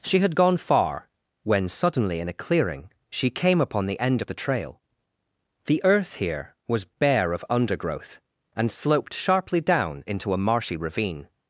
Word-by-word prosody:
She 190 Hz, -, +3 dB
had 190 Hz, -4 st, +2 dB
gone 180 Hz, +1 st, +5 dB
far, -, -, +1 dB, 0.4 s
when 100 Hz, -3 st, +1 dB
suddenly 100 Hz, -, +1 dB
in 85 Hz, +1 st, -5 dB
a -, -, -7 dB
clearing 85 Hz, -, -1 dB, 0.2 s
she 130 Hz, -, 0 dB
came 180 Hz, +6 st, +3 dB
upon 105 Hz, -8 st, -1 dB
the 100 Hz, 0 st, -4 dB
end 125 Hz, 0 st, +1 dB
of 115 Hz, -, -5 dB
the -, -, -7 dB
trail. -, -, -4 dB, 0.9 s
The 150 Hz, +2 st, +1 dB
earth 195 Hz, 0 st, +3 dB
here -, -, -5 dB
was 115 Hz, -5 st, -1 dB
bare 135 Hz, -11 st, +2 dB
of 85 Hz, -, -6 dB
undergrowth 120 Hz, -6 st, -2 dB, 0.4 s
and 110 Hz, +1 st, 0 dB
sloped 150 Hz, +6 st, +1 dB
sharply 185 Hz, -2 st, +1 dB
down 90 Hz, -, 0 dB
into 100 Hz, -1 st, -3 dB
a -, -, 0 dB
marshy 110 Hz, -2 st, 0 dB
ravine. 80 Hz, -1 st, -4 dB
115 Hz, 165 wpm, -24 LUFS, -, 0.9 s, gone